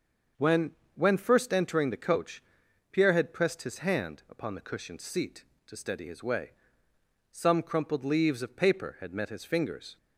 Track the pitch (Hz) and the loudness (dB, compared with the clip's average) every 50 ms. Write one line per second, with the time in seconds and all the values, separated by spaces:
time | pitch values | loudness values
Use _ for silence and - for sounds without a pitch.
0 | _ _ _ _ _ _ _ _ 135 156 165 165 165 - - _ _ _ _ - | _ _ _ _ _ _ _ _ 2 4 4 4 2 -2 -6 _ _ _ _ 2
1 | 151 196 196 190 - - 247 240 - - 190 190 180 - - 160 147 131 104 - | 2 4 4 2 4 4 4 4 4 2 0 0 0 0 0 0 0 0 -2 -4
2 | - - 165 90 82 - - - _ _ _ _ _ _ _ _ _ _ - 190 | 0 0 0 0 0 -8 -16 -20 _ _ _ _ _ _ _ _ _ _ 2 4
3 | 196 196 175 170 156 - - - 170 160 - - - 127 - - 156 185 185 135 | 4 6 6 4 2 0 -2 -2 -2 -2 -2 -6 -10 -12 -10 -6 -2 -2 0 0
4 | 92 80 76 - _ _ - - - 110 98 95 - - - 107 - - 87 80 | -2 -4 -10 -14 _ _ -14 -10 -8 -8 -8 -8 -8 -10 -10 -10 -10 -12 -14 -14
5 | - - - 185 135 - _ - _ _ _ _ _ - 107 - - - 98 - | -14 -6 -4 -4 -4 -4 _ -20 _ _ _ _ _ -18 -18 -10 -6 -6 -6 -6
6 | 85 82 82 - - 120 123 101 76 - _ _ _ _ _ _ _ _ _ _ | -8 -12 -12 -10 -4 -4 -4 -4 -4 -8 _ _ _ _ _ _ _ _ _ _
7 | _ _ _ _ _ _ _ - - 170 170 165 156 - - 160 147 - 156 139 | _ _ _ _ _ _ _ 0 2 2 4 2 0 0 -2 -2 0 0 -4 -4
8 | 127 139 151 160 165 156 139 120 127 - - - 175 190 185 190 - 76 - - | 0 0 2 2 4 2 2 0 -6 -8 -2 2 2 2 2 2 -4 -10 -10 -10
9 | 95 87 87 101 107 - 110 92 - - 165 170 156 101 78 65 - - - _ | -12 -8 -6 -6 -6 -6 -8 -12 -6 -2 -2 -2 0 -2 -6 -10 -14 -18 -20 _
10 | _ _ _ | _ _ _